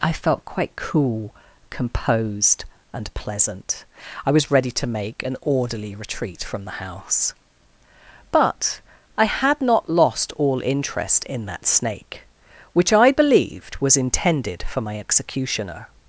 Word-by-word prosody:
I 160 - +2
felt 160 - -1
quite - - -5
cool, 115 -8 -2 0.3
composed, 110 -4 +1 0.3
and - - -9
pleasant. 105 -1 -2 0.4
I 135 - +2
was 150 0 +3
ready 130 -3 +3
to 135 +3 -2
make 110 -1 -6
an 130 0 -5
orderly 120 -7 -3
retreat 105 -2 -8
from 100 - -9
the 95 - -11
house. - - -2 1.0
But - - +2 0.4
I 220 - +5
had 270 +6 +1
not 235 -8 +2
lost 165 0 +2
all 135 -3 0
interest 140 +2 0
in 120 -6 -7
that 100 - -7
snake, - - 0 0.5
which 180 +5 +3
I 240 +5 +8
believed 290 -2 +2
was 135 0 +7
intended 130 - 0
for 130 - -5
my 105 -1 -7
executioner. 110 -1 -1
130 Hz, 135 wpm, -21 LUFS, 110-155 Hz, 1.0 s, I